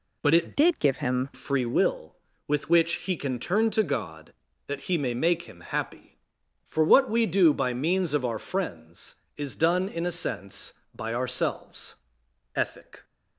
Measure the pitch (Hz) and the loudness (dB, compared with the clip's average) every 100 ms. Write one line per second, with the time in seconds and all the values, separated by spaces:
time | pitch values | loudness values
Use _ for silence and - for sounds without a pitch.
0 | _ _ 147 165 117 104 339 - 143 - | _ _ 2 2 2 2 2 4 0 2
1 | 127 127 131 - - 135 120 139 185 87 | 0 0 -2 -8 -2 0 2 2 2 0
2 | 80 _ _ _ - 147 - 170 165 - | -14 _ _ _ -4 -4 4 2 4 -4
3 | - 170 139 123 - 196 226 - 165 123 | -4 -2 -2 -4 0 2 2 2 0 0
4 | 87 80 78 _ _ _ - 143 - 170 | -2 -12 -16 _ _ _ -8 -8 -2 0
5 | 135 120 165 170 - 87 - 147 151 - | 0 0 0 0 -4 -16 -6 -4 -4 -12
6 | - _ _ _ _ _ _ - 156 254 | -20 _ _ _ _ _ _ 0 6 6
7 | 247 226 220 175 170 135 127 123 156 190 | 6 0 2 4 4 4 0 0 0 0
8 | 175 143 123 110 - 196 151 85 80 87 | 2 0 0 -4 -2 -2 -2 -6 -16 -10
9 | - - _ - 143 - 160 180 190 165 | -10 -10 _ -8 -8 0 2 2 -2 -2
10 | 175 - 143 101 98 - - _ _ 110 | -2 0 -2 -4 -8 -8 -8 _ _ -8
11 | 110 120 127 - 156 98 - - - - | -4 -2 -2 0 0 -2 -12 -10 -10 -12
12 | _ _ _ _ _ 139 120 - - - | _ _ _ _ _ -4 -4 -6 -20 -20
13 | _ _ _ | _ _ _